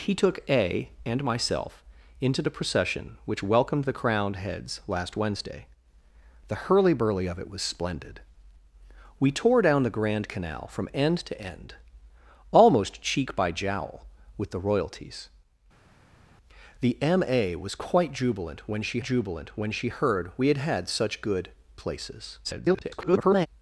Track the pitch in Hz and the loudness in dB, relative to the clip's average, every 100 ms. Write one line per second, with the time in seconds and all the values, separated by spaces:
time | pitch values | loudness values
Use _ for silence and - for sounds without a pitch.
0 | - 190 190 - - 135 90 92 127 - | -2 2 2 2 0 2 2 -2 -4 -10
1 | - 123 139 117 - 76 - - - - | -4 -2 0 -2 0 -2 -4 -12 -20 -20
2 | - - 131 135 151 - - 110 90 - | -20 -2 0 0 -2 -4 0 2 0 -2
3 | - - - 107 98 117 135 147 139 - | -8 -12 -6 -4 4 4 4 0 -2 0
4 | 123 107 101 98 95 85 - - - 90 | 0 2 0 -4 -6 -6 -8 -12 -4 -4
5 | 87 - 107 98 - - - - _ - | -2 -2 -2 -2 -8 -12 -16 -20 _ -20
6 | _ - - - - 104 - 190 185 135 | _ -20 -20 -20 -8 -8 2 4 6 4
7 | 110 95 92 87 - - - - 87 82 | 2 2 -2 -4 -10 -8 -8 -4 -4 -4
8 | - - - - - - - - - - | -10 -18 -20 -20 -20 -20 -20 -20 -20 -20
9 | - - 135 139 233 247 180 143 120 107 | -20 0 0 4 4 6 6 4 2 2
10 | 107 107 104 104 85 65 - - 101 - | 0 0 -2 -6 -6 -8 -8 -6 -4 0
11 | 147 175 - - 95 - - - - - | 0 0 -4 -10 -10 -12 -16 -18 -20 -20
12 | - - - - - 165 226 127 95 - | -20 -20 -20 -20 4 8 10 8 2 -4
13 | - - 131 - 90 85 98 98 - - | -4 -2 -2 0 -2 0 -2 -2 -6 -12
14 | - - - - 101 95 101 101 80 - | -18 -20 -18 -8 -6 -4 0 0 0 -8
15 | 73 - - - _ _ _ - _ _ | -14 -16 -18 -20 _ _ _ -20 _ _
16 | _ - - - _ - - - 123 - | _ -20 -20 -20 _ -20 -20 -2 0 2
17 | 143 185 - 127 95 82 92 - - 180 | 2 2 2 2 2 -2 -8 -10 0 0
18 | 170 135 123 98 82 69 - 107 104 120 | 0 -2 -2 -2 -6 -10 -6 -6 -4 -6
19 | - 123 98 80 73 - 107 104 123 - | -2 -2 -2 -8 -8 -8 -6 -4 -6 0
20 | 143 98 82 - 135 143 156 110 90 - | 0 0 -2 0 0 2 0 -2 -4 -2
21 | 107 - 110 92 90 - _ - 92 71 | -2 -2 -2 -2 -4 -18 _ -10 -8 -8
22 | - 55 - - - - 170 190 - - | -12 -14 -18 -14 -12 -4 0 0 -2 -8
23 | - 196 185 196 160 - | 0 2 4 4 2 -4